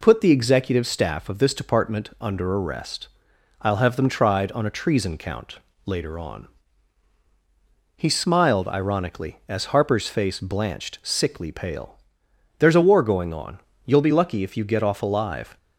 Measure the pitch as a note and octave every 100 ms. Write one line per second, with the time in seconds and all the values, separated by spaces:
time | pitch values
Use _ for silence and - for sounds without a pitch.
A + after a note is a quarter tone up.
0 | - A3 F#3+ C#3 A#2 C3 - B2 A#2+ -
1 | F#2 D2+ - G2+ C3+ - - A#2 - G#2+
2 | G#2+ - A2 F#2+ F#2 G2 F2 B1 - -
3 | - _ _ _ _ _ A2 G#2 B2+ B2
4 | C3 - A2+ G2 G2 A#2+ G#2+ - - C#3
5 | G2 D#2 F2+ B1 - - _ _ - F2+
6 | D#2 E2 D#2+ G#1 G1+ _ _ _ _ _
7 | _ _ _ _ _ _ _ _ _ _
8 | D#3+ - F3+ F3 E3 G2+ F#2 F#2+ F#2+ G2+
9 | F2+ - D#2 - - F#2+ - C#3+ D3 A#2
10 | - - G2 - F#2 G2 G#2+ D2 - -
11 | - - D3 - E2 - F2+ C#2+ - _
12 | _ _ _ _ _ _ D#3+ E3+ F3 G3+
13 | A2 F#2+ E2+ D#2+ A1+ F#2 _ _ - C#3+
14 | D3+ D3+ F3+ G#2+ F#2+ - G#2 A2 G#2 G2
15 | G#2 G2+ G#2+ C2+ A#1 - _